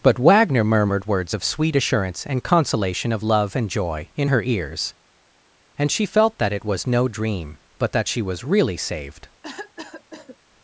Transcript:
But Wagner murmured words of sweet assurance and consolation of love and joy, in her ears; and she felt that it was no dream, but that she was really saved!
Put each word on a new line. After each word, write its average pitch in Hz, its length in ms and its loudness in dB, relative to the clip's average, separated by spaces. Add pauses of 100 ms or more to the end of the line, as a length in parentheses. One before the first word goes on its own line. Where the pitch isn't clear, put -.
But 120 140 6
Wagner 156 460 6
murmured 104 420 2
words 98 300 0
of 101 100 -4
sweet 156 320 -2
assurance 104 500 0
and 131 160 -2
consolation 117 720 0
of 107 140 -2
love 107 320 2
and 123 120 -2
joy, 87 480 -4
in 143 140 -2
her 131 160 2
ears; 87 500 -4 (840)
and 143 120 0
she - 160 0
felt 214 320 2
that 101 140 0
it 104 140 -6
was 101 200 -2
no 123 220 2
dream, 101 520 -4 (200)
but 123 140 -2
that 113 160 0
she 123 120 -4
was 92 220 -4
really 139 320 2
saved! 73 540 -8 (1400)